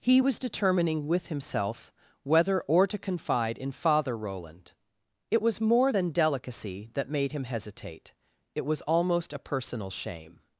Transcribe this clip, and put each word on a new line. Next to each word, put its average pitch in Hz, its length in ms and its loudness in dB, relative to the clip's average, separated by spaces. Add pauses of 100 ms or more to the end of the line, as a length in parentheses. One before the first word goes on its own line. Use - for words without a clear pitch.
He 254 160 6
was 262 200 2
determining 170 680 0
with 170 200 0
himself 117 680 -4 (300)
whether 165 400 2
or 175 240 4
to 202 120 -6
confide 127 600 -2
in 135 120 -4
Father 147 460 0
Roland. 95 560 -8 (580)
It 220 120 2
was 220 200 0
more 240 320 4
than 180 220 0
delicacy 127 800 -2
that 139 160 -2
made 139 220 0
him 139 140 -4
hesitate; 107 640 -8 (420)
it 135 120 -4
was 151 160 0
almost 175 500 0
a 139 80 -8
personal 120 500 -4
shame. 82 520 -10 (180)